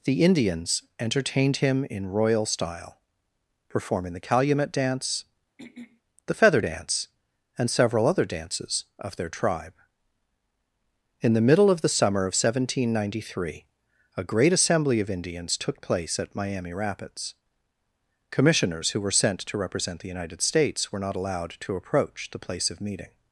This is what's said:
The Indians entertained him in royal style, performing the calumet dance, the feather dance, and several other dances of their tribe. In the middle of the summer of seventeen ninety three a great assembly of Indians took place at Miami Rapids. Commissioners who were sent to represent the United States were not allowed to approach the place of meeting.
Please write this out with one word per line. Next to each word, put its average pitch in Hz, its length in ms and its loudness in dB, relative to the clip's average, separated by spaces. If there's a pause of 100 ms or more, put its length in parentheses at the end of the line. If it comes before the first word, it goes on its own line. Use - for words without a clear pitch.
The 135 200 2
Indians 107 580 2 (180)
entertained 135 580 2
him 135 280 2
in 98 220 -6
royal 110 400 2
style, - 500 -6 (720)
performing 92 440 -4
the 87 140 -12
calumet 139 440 2
dance, 131 540 -2 (1000)
the - 80 -2
feather 165 260 6
dance, - 500 -4 (480)
and 120 140 -2
several 117 360 4
other 160 200 2
dances - 580 -6 (140)
of - 180 -10
their 82 140 -6
tribe. 82 420 -2 (1500)
In 117 100 6
the 113 80 6
middle 170 300 8
of 165 100 2
the 156 80 0
summer 98 380 2
of 90 80 -4
seventeen 123 580 0
ninety 104 400 -4
three 87 320 -6 (500)
a 92 100 -4
great 127 280 4
assembly 151 480 2
of 98 80 -2
Indians 87 480 -6
took - 240 -6
place 87 380 -2
at 92 160 -8
Miami 98 400 -4
Rapids. - 580 -8 (1000)
Commissioners 123 600 2
who 110 100 -2
were 98 100 -2
sent 98 300 0
to - 160 -8
represent 92 440 -4
the 92 120 -10
United 87 300 -6
States - 500 -2
were 101 60 -6
not 98 180 -4
allowed 90 440 -6
to 98 160 -6
approach - 520 -2
the - 100 -12
place - 300 -6
of 85 100 -8
meeting. 98 340 -8 (200)